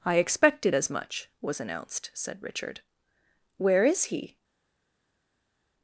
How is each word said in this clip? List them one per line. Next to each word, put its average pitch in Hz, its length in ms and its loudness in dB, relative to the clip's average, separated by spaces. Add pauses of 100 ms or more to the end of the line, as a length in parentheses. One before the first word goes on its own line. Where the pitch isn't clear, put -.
"I 175 120 0
expected 180 600 4
as 135 160 0
much, - 400 -8 (120)
was 147 180 -4
announced," 85 540 -10
said - 280 -10
Richard. - 380 -10 (800)
"Where 190 260 4
is 330 220 2
he?" - 320 -8 (1500)